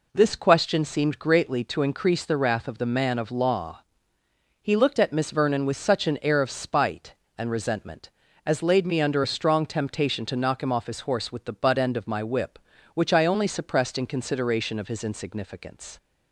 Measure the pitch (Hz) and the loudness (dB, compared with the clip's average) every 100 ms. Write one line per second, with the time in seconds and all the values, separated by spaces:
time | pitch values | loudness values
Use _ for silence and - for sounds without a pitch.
0 | _ 165 220 - - 165 - 165 147 - | _ 4 4 4 4 4 4 -2 0 0
1 | 147 143 156 165 - 123 117 - 139 139 | 0 0 2 2 4 -2 -2 -2 -2 0
2 | 190 175 - 147 131 117 - 110 120 123 | 0 0 0 0 2 0 -4 -4 -2 0
3 | 131 120 110 123 127 110 80 - _ _ | 0 -2 -4 0 0 0 -4 -14 _ _
4 | _ _ _ _ _ _ - 208 277 - | _ _ _ _ _ _ -2 2 4 4
5 | 196 151 151 151 147 139 139 139 - 202 | 2 2 -2 0 2 2 -2 -2 0 2
6 | - 143 147 147 131 - - 147 120 80 | 0 -2 0 2 0 -6 -2 2 2 -2
7 | - _ _ - 117 117 120 107 - 80 | -18 _ _ -8 -4 -4 -4 -6 -8 -16
8 | - _ _ _ - 156 165 190 180 165 | -20 _ _ _ -4 -2 4 4 4 0
9 | 147 143 135 - 160 156 156 160 139 - | 2 0 -2 0 2 2 0 -2 -4 -2
10 | 139 - 113 123 131 127 135 123 - 113 | -2 -2 -4 -2 -2 -2 -2 -2 -4 -10
11 | - 120 - 120 - 104 131 131 127 117 | -4 -4 -4 -8 -10 0 2 2 0 -2
12 | 107 107 110 127 87 - _ _ _ - | -4 -6 -2 -2 -4 -10 _ _ _ -4
13 | 170 170 160 196 202 - - 143 123 - | 2 4 4 2 0 -4 -2 0 0 -4
14 | 127 135 - 131 120 113 - 110 101 113 | -4 -4 -4 -2 0 0 -2 -6 -6 -6
15 | 110 107 95 107 95 92 87 - - - | -6 -6 -8 -10 -10 -12 -16 -16 -20 -20
16 | _ _ _ | _ _ _